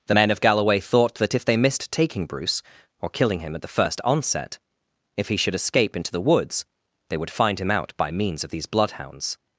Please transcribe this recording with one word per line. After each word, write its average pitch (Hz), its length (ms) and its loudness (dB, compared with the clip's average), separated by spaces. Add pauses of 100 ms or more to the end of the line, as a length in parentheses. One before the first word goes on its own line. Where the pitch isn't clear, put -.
The 104 80 2
men 104 200 6
of 104 100 0
Galloway 107 380 4
thought 120 360 2
that 107 200 0
if 123 80 0
they 117 140 2
missed 135 340 0
taking 156 340 0
Bruce, - 380 -6 (380)
or - 80 -4
killing 101 320 0
him 80 140 -6
at 80 60 -8
the - 60 -12
first - 360 0
onset, 131 560 -2 (580)
if 104 120 -4
he 107 80 0
should 95 180 0
escape 101 420 0
into 87 140 -6
the 87 100 -4
woods, 113 440 0 (440)
they 85 80 -4
would 78 140 -6
find 104 280 2
him 95 120 -2
out 95 260 -4
by 78 140 -2
means 90 320 -4
of 78 100 -10
these 80 160 -8
bloodhounds. 69 720 -4 (220)